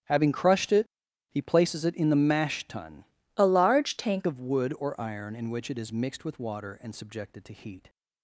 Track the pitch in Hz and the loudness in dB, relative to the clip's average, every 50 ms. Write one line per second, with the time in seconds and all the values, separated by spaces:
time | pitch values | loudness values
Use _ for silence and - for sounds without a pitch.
0 | _ - 147 147 151 147 135 - - 180 190 185 - - 208 202 220 _ _ _ | _ 2 4 4 4 4 2 4 4 4 4 4 2 2 2 2 2 _ _ _
1 | _ _ _ _ _ _ _ 143 - - - 170 175 - - 156 151 170 175 - | _ _ _ _ _ _ _ -6 -2 4 4 4 4 4 0 -2 -2 -2 0 2
2 | 156 151 151 143 147 147 151 151 156 139 - - - - - 110 80 80 78 71 | 2 4 4 4 4 4 2 0 0 -2 -4 -8 -10 -10 -10 -12 -10 -12 -16 -18
3 | - _ _ _ _ _ _ - 202 190 185 180 180 202 247 294 285 - - - | -20 _ _ _ _ _ _ 2 4 6 6 6 6 6 4 4 2 0 -8 -6
4 | - 226 196 190 - 175 143 123 127 127 139 135 127 131 151 - 143 143 139 - | -4 -2 -2 0 -2 -2 -4 -2 -4 -2 0 0 0 -2 -4 -4 -6 -6 -4 -6
5 | 117 110 107 104 104 104 107 120 117 113 117 120 117 - 139 117 113 110 113 113 | -8 -6 -6 -8 -8 -10 -8 -6 -6 -4 -4 -4 -6 -6 -6 -6 -6 -6 -4 -4
6 | 123 135 - - - 160 151 - 123 110 104 104 101 101 98 - - 113 104 - | -4 -4 -6 -8 -10 -10 -10 -6 -8 -6 -6 -6 -8 -10 -12 -12 -14 -14 -12 -12
7 | 113 107 110 110 101 - - 104 - - 104 - - 110 92 92 _ - _ _ | -14 -10 -10 -10 -10 -10 -14 -20 -18 -18 -20 -14 -14 -14 -14 -14 _ -20 _ _
8 | _ _ _ _ | _ _ _ _